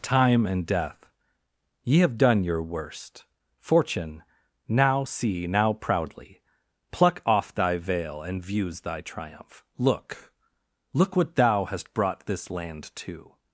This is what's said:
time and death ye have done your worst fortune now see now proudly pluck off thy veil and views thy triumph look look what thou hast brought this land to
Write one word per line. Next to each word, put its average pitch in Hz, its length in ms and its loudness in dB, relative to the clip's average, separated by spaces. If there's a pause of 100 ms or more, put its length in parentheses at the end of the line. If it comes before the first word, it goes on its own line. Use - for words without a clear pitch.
time 123 440 4
and 92 200 -2
death 85 440 -4 (720)
ye 139 160 4
have 147 180 2
done 117 260 4
your 85 180 0
worst - 640 -8 (340)
fortune 82 640 0 (440)
now 135 380 2
see 92 420 -4
now 107 280 2
proudly - 680 -4 (520)
pluck 175 320 2
off 107 300 0
thy 90 240 0
veil 85 440 -4
and 90 220 -6
views 92 360 -4
thy 82 220 -8
triumph - 600 -16 (140)
look - 540 -2 (600)
look 180 240 0
what 175 200 0
thou 110 300 4
hast - 280 -10
brought 95 320 -2
this - 240 -6
land 82 460 -8
to - 400 -14 (180)